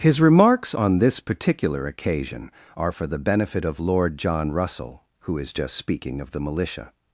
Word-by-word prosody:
His 160 -2 +5
remarks 200 +10 +7
on 100 -5 +2
this 125 +2 +4
particular 70 -1 -2
occasion 70 -4 -5 0.3
are - - -2
for - - -7
the - - -5
benefit 100 +5 -1
of 80 -2 -4
Lord 90 -2 0
John 80 +1 -2
Russell, 75 -7 -5 0.2
who 75 - -5
is 70 - -8
just - - -5
speaking 70 +1 -5
of 70 - -13
the 75 - -6
Militia. 80 +4 -5
85 Hz, 175 wpm, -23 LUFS, 70-105 Hz, 0.3 s, remarks